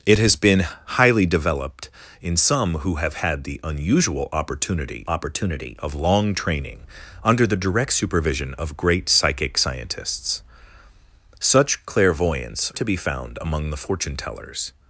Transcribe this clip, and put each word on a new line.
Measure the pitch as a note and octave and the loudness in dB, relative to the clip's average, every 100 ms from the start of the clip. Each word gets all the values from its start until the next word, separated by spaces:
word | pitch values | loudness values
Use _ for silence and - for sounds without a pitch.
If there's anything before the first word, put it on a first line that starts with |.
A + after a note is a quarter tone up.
It | - G#2 | 6 6
has | A2+ | 6
been | - G#2 F#2+ F2+ - | 4 6 6 2 -6
highly | - - B2 A2+ F2+ | -6 4 4 6 4
developed | E2+ D#2+ C#2+ C2+ - - - - - | 2 0 -2 -6 -12 -18 -18 -20 -12
in | F2 | -2
some | E2+ - C#3+ G2 D#2+ | 0 2 2 0 0
who | D#2 | -2
have | D2+ D#2 | -2 -4
had | - F2 D2 | -2 -2 -2
the | C#2 C#2+ | -6 -8
unusual | D#2+ D2 D#2 D#3 C3 C#2 C2+ | -6 -4 2 2 2 -2 -2
opportunity | D#2 D2+ C#2 - F2 B1+ A#1 - | -4 -4 -4 -2 -2 -4 -8 -4
opportunity | D#2+ - - G2 C#2+ B1+ - | -4 -4 -4 -4 -4 -8 -8
of | D#2 D2 | -8 -2
long | E2 G2+ G#2 | 4 4 2
training | F#2+ - D2+ C2 - - - - - | -2 -2 -2 -4 -12 -18 -20 -20 -2
under | A2+ A#2 A#2 | 2 4 4
the | G2+ | 2
direct | F#2 G#2 C3+ | 0 0 0
supervision | - G2 F2 D#2 C#2+ C#2 | -2 0 0 0 -2 -6
of | C2+ D2+ C#2+ | -6 -8 -2
great | F2 F2+ - | 2 2 2
psychic | - D#2 C#2 C#2 - | 2 2 0 -2 0
scientists. | C#2+ B1+ A#1 - - - - - - - - - - - - - _ - | -2 -4 -8 -8 -8 -8 -6 -8 -10 -20 -20 -20 -20 -20 -20 -20 _ -6
Such | - C3 C#3+ - - | 4 6 6 0 -2
clairvoyants | - F#2+ D#2 E2+ C#2 A#1 G#1+ - | 4 4 4 0 -2 -6 -8 -8
to | - | -4
be | A#2 F2+ | -2 -2
found | - C2+ B1+ C2+ | -2 -6 -8 -8
among | E2 D#2 D2+ | -2 -2 -2
the | D2+ | -6
fortune | - F#2+ D2+ C2+ | -4 -4 -4 -6
tellers. | - - - - - _ | -8 -10 -12 -10 -10 _